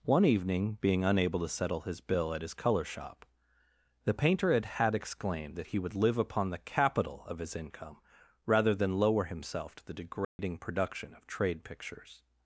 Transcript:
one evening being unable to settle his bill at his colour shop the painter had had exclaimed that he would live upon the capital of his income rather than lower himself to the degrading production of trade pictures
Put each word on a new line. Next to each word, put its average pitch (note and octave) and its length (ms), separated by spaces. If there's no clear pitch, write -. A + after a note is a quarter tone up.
one D#3 220
evening G2 560
being F#2 220
unable F#2 380
to E2 80
settle F2 320
his F2 200
bill E2 320
at D#2+ 80
his D#2+ 140
colour G#2 280
shop - 400
the G#2+ 120
painter F3+ 360
had A2+ 140
had A2 300
exclaimed D#2+ 600
that E2 120
he G#2 120
would F2+ 140
live A2 240
upon G#2 320
the F2+ 80
capital - 680
of F2 100
his E2 180
income D#2 460
rather A2 260
than F#2+ 260
lower G#2+ 260
himself D#2+ 500
to - 100
the F2 80
degrading F2 640
production - 560
of - 140
trade F2 360
pictures - 600